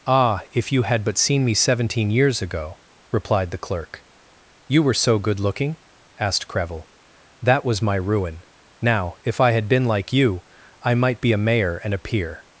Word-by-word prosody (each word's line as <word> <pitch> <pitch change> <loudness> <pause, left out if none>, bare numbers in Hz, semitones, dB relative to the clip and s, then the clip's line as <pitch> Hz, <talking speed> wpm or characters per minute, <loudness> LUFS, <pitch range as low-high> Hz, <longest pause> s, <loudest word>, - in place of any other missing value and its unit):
"Ah, 125 -7 +3
if 120 - -2
you 135 -2 +3
had 115 -2 0
but 105 -2 -3
seen 140 +2 +4
me 115 - +2
seventeen 115 -1 +2
years 130 +1 +3
ago!" 85 -4 -7 0.3
replied 95 -2 -1
the - - -6
clerk. - - -8 0.6
"You 150 +5 +5
were 135 -5 +2
so 110 0 +3
good 105 0 -2
looking?" 140 +10 -2 0.4
asked - - 0
Crevel. 80 -2 -6 0.5
"That 125 +4 +4
was 120 -6 -1
my 100 -3 +1
ruin; 95 -3 -2 0.4
now, 110 -7 0
if 115 - -4
I 125 -2 +6
had 115 -2 0
been 130 +3 +3
like 105 -5 -1
you 125 -9 +2 0.4
I 120 - +1
might 125 -1 +1
be 120 - +3
a 110 - +2
mayor 105 -5 +1
and 105 - -3
a 100 - -2
peer." - - -5
115 Hz, 185 wpm, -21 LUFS, 100-125 Hz, 0.6 s, I